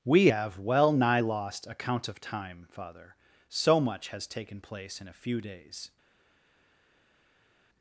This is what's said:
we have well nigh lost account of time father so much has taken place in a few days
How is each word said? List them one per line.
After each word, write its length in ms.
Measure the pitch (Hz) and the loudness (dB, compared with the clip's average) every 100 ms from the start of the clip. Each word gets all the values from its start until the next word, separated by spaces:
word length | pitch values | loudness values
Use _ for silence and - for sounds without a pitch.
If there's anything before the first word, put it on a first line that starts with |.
we 240 | 123 170 | 6 6
have 320 | 185 107 107 95 | 6 4 -4 -6
well 360 | 98 131 151 | 0 4 6
nigh 260 | 147 120 120 | 6 4 4
lost 480 | 113 107 101 - | 2 -2 -6 -10
account 420 | - 113 - 123 - | -14 -8 -4 -4 -4
of 140 | 104 | -12
time 460 | - 110 95 87 87 | -10 -8 -8 -14 -18
father 460 | - 87 85 85 _ _ _ _ | -14 -14 -14 -20 _ _ _ _
so 300 | - - 160 | -2 4 4
much 300 | 131 98 - | 4 -2 -10
has 180 | 101 - | -12 -10
taken 320 | - 104 101 | -10 -10 -14
place 400 | - 101 95 - | -12 -14 -12 -14
in 80 | 95 | -16
a 60 | |
few 280 | - 120 120 | -10 -6 -4
days 500 | 104 90 76 - - _ _ _ _ _ _ _ _ _ _ _ _ _ _ _ _ _ _ _ | -6 -16 -16 -16 -18 _ _ _ _ _ _ _ _ _ _ _ _ _ _ _ _ _ _ _